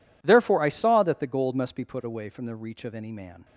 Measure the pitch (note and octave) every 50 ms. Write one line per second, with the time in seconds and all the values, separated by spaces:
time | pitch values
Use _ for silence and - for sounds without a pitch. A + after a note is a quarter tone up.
0 | _ _ _ _ - D3 G#3 A#3+ A#3 - G3+ E3 D3+ D3 - - - A3+ A#3 G#3+
1 | G3+ E3 C#3+ - D3+ B2+ - C3+ C3 C3 B2 C3 B2+ B2 - - A#2+ _ - C3
2 | A#2+ A#2 A2+ A2+ G#2+ G2+ - - B2+ A#2 A2+ A2 A2 A2+ A2 - - A#2+ G#2 A2
3 | G#2+ A2 A2+ G2+ F#2+ F2+ F2 F2 E2+ _ _